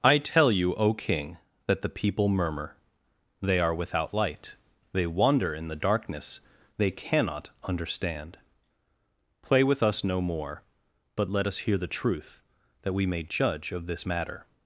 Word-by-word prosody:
I 135 Hz, +4 st, +9 dB
tell 145 Hz, -1 st, +5 dB
you, 90 Hz, -3 st, +2 dB
O 110 Hz, +1 st, +3 dB
King, 85 Hz, -6 st, -2 dB, 0.3 s
that -, -, +2 dB
the -, -, -1 dB
people 105 Hz, 0 st, 0 dB
murmur; 80 Hz, -7 st, -1 dB, 0.6 s
they 95 Hz, -1 st, +2 dB
are 85 Hz, -1 st, +3 dB
without 85 Hz, +1 st, -2 dB
light, -, -, -2 dB, 0.4 s
they 95 Hz, -2 st, +1 dB
wander 100 Hz, -, +3 dB
in 80 Hz, +2 st, -7 dB
the 80 Hz, -, -6 dB
darkness, 75 Hz, -, -1 dB, 0.4 s
they -, -, +3 dB
cannot -, -, -1 dB
understand. 85 Hz, -3 st, -3 dB, 1.0 s
Play 130 Hz, -1 st, +5 dB
with 135 Hz, 0 st, +3 dB
us 110 Hz, -1 st, +3 dB
no 90 Hz, -2 st, 0 dB
more, 75 Hz, -4 st, -4 dB, 0.5 s
but 105 Hz, -2 st, 0 dB
let 100 Hz, +1 st, 0 dB
us 100 Hz, +3 st, -2 dB
hear 105 Hz, -, +4 dB
the 90 Hz, -3 st, -3 dB
truth -, -, -3 dB, 0.4 s
that 95 Hz, -, -2 dB
we 95 Hz, 0 st, +1 dB
may 85 Hz, -3 st, -2 dB
judge 80 Hz, -, -1 dB
of 85 Hz, -1 st, -6 dB
this 85 Hz, +1 st, -3 dB
matter." 85 Hz, -2 st, -4 dB
90 Hz, 160 wpm, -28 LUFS, 85-105 Hz, 1.0 s, I